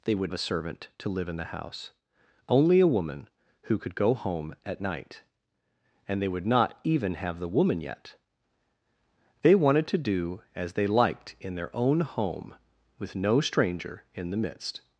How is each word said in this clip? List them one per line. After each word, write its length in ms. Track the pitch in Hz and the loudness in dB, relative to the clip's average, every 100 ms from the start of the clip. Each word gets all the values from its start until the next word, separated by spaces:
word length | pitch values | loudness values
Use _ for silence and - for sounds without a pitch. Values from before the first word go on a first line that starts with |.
They 120 | - | 0
would 180 | 101 92 | 0 0
a 60 | 90 | -4
servant 500 | - 87 80 - - - | -4 -4 -4 -10 -16 -8
to 100 | 104 | -4
live 200 | 92 87 | -4 -4
in 80 | 82 | -6
the 100 | 85 | -8
house, 460 | 82 78 - - _ _ _ _ _ - | -10 -10 -14 -18 _ _ _ _ _ 2
only 320 | 127 160 180 | 4 6 6
a 60 | 180 | 6
woman 420 | 110 80 71 - _ _ _ | 4 -2 -8 -14 _ _ _
who 160 | - 107 | -2 -2
could 160 | 104 | -2
go 200 | - 107 | 0 2
home 400 | 123 98 85 78 - | 2 -2 -4 -6 -10
at 160 | - 85 | -10 -6
night. 420 | 95 78 - - _ _ _ _ _ _ _ _ - | -4 -6 -10 -20 _ _ _ _ _ _ _ _ -6
And 140 | 98 | -2
they 60 | 98 | 0
would 180 | 90 92 | -2 2
not 320 | 123 107 - | 4 2 0
even 300 | 160 156 101 | -2 0 0
have 260 | 82 90 85 | -4 -6 -4
the 80 | 87 | -2
woman 320 | 107 185 92 | 2 2 0
yet. 360 | 71 55 - _ _ _ _ _ _ _ _ _ _ _ _ _ | -4 -10 -16 _ _ _ _ _ _ _ _ _ _ _ _ _
They 120 | 160 | 6
wanted 320 | 196 143 147 156 | 6 6 4 2
to 100 | 185 | -2
do 440 | 131 95 85 92 _ | 0 -2 -2 -6 _
as 200 | 92 87 | -8 -6
they 120 | 95 101 | -2 2
liked 500 | 110 110 - - - | 4 2 0 -14 -14
in 140 | 95 | -8
their 200 | 90 85 | -8 -6
own 280 | 117 123 156 | -2 2 2
home, 520 | 151 - 98 80 - - _ _ _ _ | 0 -2 -4 -4 -12 -18 _ _ _ _
with 180 | 98 98 | -8 -2
no 240 | 98 120 | 2 2
stranger 640 | - - 101 87 - - _ | 2 0 0 -2 -10 -14 _
in 160 | - 87 | -10 -6
the 60 | 101 | -4
midst. 460 | 98 67 - - _ | -4 -6 -14 -14 _